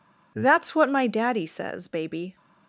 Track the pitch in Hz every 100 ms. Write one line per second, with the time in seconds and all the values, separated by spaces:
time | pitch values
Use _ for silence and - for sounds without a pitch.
0 | _ _ _ 214 247 330 - 320 285 277
1 | 254 214 233 220 160 - - - 175 165
2 | 160 165 180 _ _ _